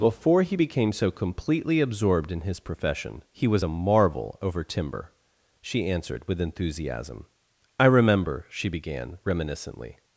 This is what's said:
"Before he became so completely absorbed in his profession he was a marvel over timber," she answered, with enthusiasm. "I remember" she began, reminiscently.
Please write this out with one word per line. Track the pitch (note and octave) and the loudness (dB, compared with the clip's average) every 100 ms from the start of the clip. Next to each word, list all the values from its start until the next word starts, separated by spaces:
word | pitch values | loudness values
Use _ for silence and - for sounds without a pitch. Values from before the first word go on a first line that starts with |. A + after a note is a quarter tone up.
"Before | A2+ - D#3+ F3+ | 2 2 2 4
he | F3+ | 2
became | F#3+ D#3 C#3 A2 | 0 0 2 0
so | G#2 G2 | 2 -2
completely | - F#2 - - D#3+ - D#3+ | -2 -6 -4 -2 -2 0 0
absorbed | C#3 G#2 G#2 F2 D#2+ | 0 0 2 2 0
in | E2+ F2+ | -6 -6
his | F2 | -8
profession | - E2 D#2 C#2 - G#1 _ | -8 -4 -2 -4 -8 -14 _
he | - B2 | -2 2
was | G#2 | 2
a | F2 E2 | 2 -2
marvel | F#2 G#2+ F#2+ C#2+ G#1+ - | 4 6 4 2 -10 -6
over | G2 F2 | -4 -4
timber," | D#2+ - D2+ - - _ _ _ _ _ | -4 -4 -4 -8 -12 _ _ _ _ _
she | - B2 F#2 | -4 -2 0
answered, | F2 - A#1+ - | -2 -4 -10 -4
with | F2 | -2
enthusiasm. | E2+ - F2 D#2 D2 A#1+ A#1+ A1 - _ _ _ _ - | -2 -2 -4 -4 -6 -6 -10 -14 -18 _ _ _ _ 4
"I | C3 | 6
remember" | B2+ A2+ G2+ E2 B1+ - | 8 6 4 2 -4 -10
she | - G2+ | -8 -6
began, | D#2+ E2 C#2 A#1+ F2+ | -6 -6 -8 -8 -6
reminiscently. | G2 E2+ D#2 - - - A#1 - _ | -2 -2 -2 -6 -10 -12 -16 -16 _